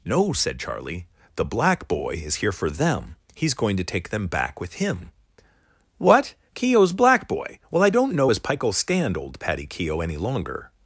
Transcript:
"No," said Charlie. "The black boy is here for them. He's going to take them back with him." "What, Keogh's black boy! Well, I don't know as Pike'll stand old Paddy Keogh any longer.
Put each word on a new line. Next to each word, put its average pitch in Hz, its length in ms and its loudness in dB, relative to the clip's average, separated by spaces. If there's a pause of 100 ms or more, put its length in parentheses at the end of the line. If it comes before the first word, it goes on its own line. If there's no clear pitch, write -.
"No," 165 300 0
said - 260 -4
Charlie. 67 480 -8 (280)
"The 73 100 0
black 135 420 0
boy 71 360 -2
is 76 120 -4
here - 160 0
for 87 180 -4
them. 87 460 -2 (200)
He's 151 180 -2
going 107 240 0
to 92 60 -2
take 90 260 -6
them 107 180 -4
back 65 320 -4
with - 160 -10
him." 104 380 -6 (880)
"What, 214 360 6 (200)
Keogh's 226 380 6
black 247 360 4
boy! - 320 -6 (100)
Well, 170 140 4
I 202 60 6
don't 247 240 2
know 135 180 4
as 107 100 4
Pike'll 131 340 -2
stand 151 440 0
old 67 220 -8
Paddy 73 280 -4
Keogh 78 340 -4
any 82 160 -4
longer. 90 540 -6 (140)